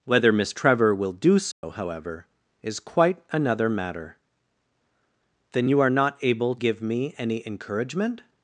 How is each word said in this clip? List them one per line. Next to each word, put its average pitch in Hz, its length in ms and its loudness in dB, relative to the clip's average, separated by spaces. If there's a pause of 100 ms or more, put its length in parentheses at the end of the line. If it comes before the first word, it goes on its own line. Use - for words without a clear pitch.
Whether 117 280 4
Miss 104 200 0
Trevor 117 420 4
will 95 200 -2
do 175 260 4
so, - 300 -8
however, 85 580 -10 (340)
is 110 180 -8
quite 175 520 0
another 117 380 0
matter." 87 480 -8 (1400)
"Then 127 160 0
you 139 120 4
are 135 100 4
not 139 320 0
able 120 340 0
give 110 260 -2
me 120 360 -4
any 113 300 -4
encouragement?" 131 760 -6 (200)